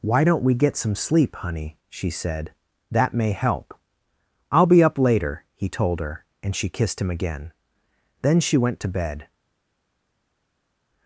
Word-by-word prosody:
"Why 120 +6 +3
don't 170 -4 +3
we 130 -1 +4
get 145 +3 +2
some 105 -3 -1
sleep, 155 +5 +2
honey," 80 -3 -8
she 90 - -6
said. 80 -2 -6 0.4
"That - - +2
may 110 -3 0
help." - - -3 0.8
"I'll 170 +5 +7
be 175 -1 +8
up 160 - +3
later," 105 - +1
he 95 -1 -5
told 90 -2 -2
her 80 +1 -8 0.2
and 100 -1 -4
she 100 - -2
kissed 110 -1 -2
him 95 -3 -2
again. 85 -3 -6 0.7
Then 150 +6 +5
she 160 -2 +3
went 125 -2 0
to - - -5
bed. 85 -5 -5
100 Hz, 155 wpm, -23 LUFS, 85-130 Hz, 0.8 s, be